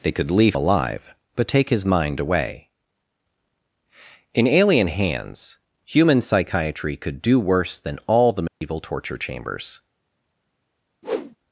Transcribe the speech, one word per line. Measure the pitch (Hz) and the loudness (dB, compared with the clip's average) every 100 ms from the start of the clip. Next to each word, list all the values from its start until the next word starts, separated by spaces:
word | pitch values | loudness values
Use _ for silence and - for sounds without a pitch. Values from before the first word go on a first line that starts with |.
They | 87 | -2
could | 82 73 | -2 0
leave | 95 110 | 4 4
alive, | 73 78 95 64 53 - _ _ - | 2 0 0 0 -8 -14 _ _ -4
but | 117 | 0
take | 139 135 | 0 2
his | 113 95 | 0 2
mind | 90 76 71 | 0 0 -2
away. | 73 87 58 - _ _ _ _ _ _ _ _ _ _ _ _ _ - - - _ | 0 0 -2 -8 _ _ _ _ _ _ _ _ _ _ _ _ _ -20 -20 -20 _
In | 113 120 | 0 2
alien | 156 202 147 90 | 4 4 4 2
hands, | 82 95 64 50 - - - _ _ | 0 -2 -4 -6 -8 -8 -10 _ _
human | - 147 165 131 | 0 4 4 4
psychiatry | - 104 85 87 78 76 78 71 | 2 0 0 -2 -2 -4 -6 -6
could | 82 69 | -8 -4
do | 117 127 | 2 2
worse | 92 92 90 - | 4 0 0 -6
than | 71 71 - | -8 -10 0
all | 113 123 | 2 4
the | 101 | 2
medieval | 82 _ 76 80 | -6 _ -8 -8
torture | - 73 - 64 | -6 -10 -8 -10
chambers! | - 64 57 50 - - _ _ _ _ _ _ _ _ _ _ _ _ - - - _ _ | -8 -10 -10 -8 -10 -10 _ _ _ _ _ _ _ _ _ _ _ _ -6 -6 -6 _ _